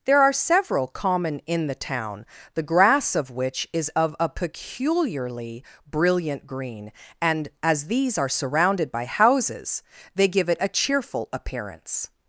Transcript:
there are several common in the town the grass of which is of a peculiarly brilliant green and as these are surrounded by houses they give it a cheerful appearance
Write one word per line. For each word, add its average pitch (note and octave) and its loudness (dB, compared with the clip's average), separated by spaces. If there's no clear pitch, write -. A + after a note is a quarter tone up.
there C#4 6
are C4+ 6
several C4+ 0
common F3+ -2
in E3 0
the C3+ -4
town A2 -6
the D#3+ -2
grass F#3+ 4
of C#3 0
which B2+ -4
is D#3+ -2
of D#3+ 0
a E3 2
peculiarly C3+ -4
brilliant D#3+ 0
green B2 -8
and D#3+ 0
as D#3 0
these B3+ 0
are C#3 0
surrounded D#3+ 0
by A#2 -6
houses G#3 0
they G3 4
give F3 0
it E3+ 2
a G3 0
cheerful - -2
appearance G#2 -8